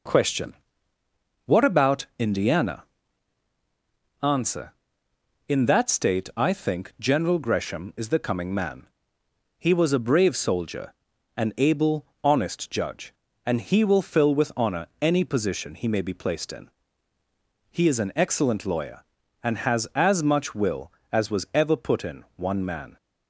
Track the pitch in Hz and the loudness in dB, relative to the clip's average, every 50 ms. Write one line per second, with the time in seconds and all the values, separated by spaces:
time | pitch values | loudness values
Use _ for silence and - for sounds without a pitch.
0 | _ - - 143 104 - - - - - - _ _ _ _ _ _ _ _ _ | _ 2 2 2 2 2 -4 -6 -8 -10 -12 _ _ _ _ _ _ _ _ _
1 | _ _ _ _ _ _ _ _ _ - 147 202 254 277 185 151 135 135 139 135 | _ _ _ _ _ _ _ _ _ 4 4 6 6 4 4 4 4 4 2 0
2 | - _ _ - 117 107 101 98 98 113 151 175 131 92 71 - - _ _ _ | -6 _ _ -2 0 0 0 2 2 2 2 2 0 -2 -4 -8 -14 _ _ _
3 | _ _ _ _ _ _ _ _ _ _ _ _ _ _ _ _ _ _ _ _ | _ _ _ _ _ _ _ _ _ _ _ _ _ _ _ _ _ _ _ _
4 | _ _ _ _ - 143 143 131 113 - - 80 - - _ _ _ _ _ _ | _ _ _ _ -2 0 0 0 -2 -4 -6 -8 -12 -12 _ _ _ _ _ _
5 | _ _ _ _ _ _ _ _ _ - 147 139 123 113 151 214 247 - - - | _ _ _ _ _ _ _ _ _ 0 2 2 4 4 4 4 2 0 -2 0
6 | - 107 92 95 90 - _ 113 123 160 196 - - - 92 87 95 - _ - | 2 2 2 0 -2 -4 _ -2 0 0 -2 -2 -2 -4 -4 -4 -6 -12 _ -6
7 | 107 123 135 156 165 165 180 170 131 117 104 90 - - 98 80 87 107 - - | 0 0 0 2 2 0 -2 -2 0 0 0 0 -2 -6 -10 -10 -10 -12 -10 -10
8 | 113 107 117 - - - 98 90 87 90 98 98 90 76 65 65 65 _ _ _ | -4 -2 -2 -2 -2 -2 -4 -4 -4 -4 -4 -4 -4 -6 -8 -14 -20 _ _ _
9 | _ _ _ _ _ _ _ _ _ _ _ _ - 170 180 170 170 147 139 127 | _ _ _ _ _ _ _ _ _ _ _ _ 0 0 2 2 4 2 2 0
10 | 113 117 135 175 190 180 - - - - 95 90 85 76 - - - - _ _ | 2 2 4 4 4 4 2 0 -2 0 0 0 -2 -6 -10 -12 -12 -14 _ _
11 | _ _ _ _ _ _ _ - 113 110 - - 135 151 160 147 156 156 156 151 | _ _ _ _ _ _ _ -4 -2 -2 0 2 2 2 2 2 0 0 0 -2
12 | - _ _ _ - 143 147 135 98 85 - - - - - 110 87 73 - - | -6 _ _ _ 2 2 2 2 2 -2 -6 -10 -12 -6 -4 -4 -4 -4 -8 -12
13 | - - _ _ _ _ _ _ _ 120 123 117 101 - 190 214 220 196 196 196 | -18 -20 _ _ _ _ _ _ _ -2 -2 -2 0 0 2 2 4 4 2 2
14 | 180 - - 165 147 147 143 139 151 - - 127 120 107 90 85 85 _ _ _ | 2 2 2 4 4 4 4 2 0 -2 0 -2 -2 0 -2 -4 -8 _ _ _
15 | 147 160 175 180 180 - - 120 107 101 87 - - 73 80 - - 117 107 101 | 0 2 2 2 0 0 -2 -2 -2 -2 -4 -4 -8 -12 -10 -6 -4 -2 -2 0
16 | 90 92 90 _ - 95 85 - - - - - - - _ _ _ _ _ _ | -2 -4 -8 _ -4 -6 -4 -4 -8 -12 -12 -16 -16 -20 _ _ _ _ _ _
17 | _ _ _ _ _ _ _ _ _ _ _ _ _ _ _ - 175 160 135 117 | _ _ _ _ _ _ _ _ _ _ _ _ _ _ _ 0 2 2 2 0
18 | 104 98 - 143 131 - - - 156 127 110 98 - 101 87 80 73 64 60 - | -4 -4 0 -2 -2 -2 0 -2 0 0 0 -2 -2 -4 -4 -4 -4 -6 -12 -18
19 | _ _ _ _ _ _ _ _ - 117 113 107 - 131 117 117 107 - _ 139 | _ _ _ _ _ _ _ _ -6 -4 -4 -2 -2 0 0 0 -2 -4 _ 2
20 | 165 190 202 175 151 147 147 147 - - - 107 104 92 76 67 69 - _ _ | 2 2 2 2 0 0 0 0 -2 -6 -4 -2 -2 -2 -2 -4 -10 -14 _ _
21 | _ _ - 113 107 - 107 95 - _ - 147 156 147 160 - - - 123 104 | _ _ -2 -2 0 0 -4 -4 -4 _ 0 0 2 2 0 -2 0 -2 -2 -2
22 | - 87 71 65 - _ _ - 87 92 98 98 92 92 85 78 69 - - _ | -2 -10 -10 -12 -18 _ _ -6 -4 -2 -2 -2 -2 -4 -6 -8 -10 -14 -18 _
23 | _ _ _ _ _ | _ _ _ _ _